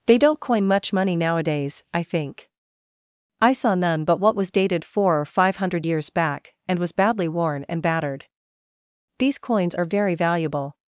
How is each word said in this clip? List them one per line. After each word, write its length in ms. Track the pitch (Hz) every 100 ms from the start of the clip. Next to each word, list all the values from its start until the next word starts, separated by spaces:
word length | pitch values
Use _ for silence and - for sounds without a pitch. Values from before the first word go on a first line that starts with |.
| -
They 100 | 233
don't 220 | 285 302
coin 280 | - 226 196
much 240 | - -
money 240 | 190 190
nowadays, 680 | 170 165 165 156 147 143 - _
I 100 | 170
think. 460 | 165 170 143 - - _ _ _ _ _ _ _ _ _
I 140 | 233
saw 220 | 269 240
none 280 | 180 175 160
but 160 | 156 170
what 160 | 202
was 160 | 220 190
dated 320 | 196 190 175
four 380 | - - 196 151
or 40 |
five 320 | 147 - 185 190
hundred 300 | 190 175
years 240 | 165 160 147
back, 460 | 180 160 139 - _ -
and 120 | 180
was 140 | 175
badly 360 | - 202 220 165
worn 360 | 170 165 143 139
and 140 | 165
battered. 440 | 165 165 147 139 - _ _ _ _ _ _ _ _ _
These 180 | 262 277
coins 380 | - 220 175
are 100 | - 170
very 300 | 202 202
valuable. 640 | 170 170 170 160 147 139 - _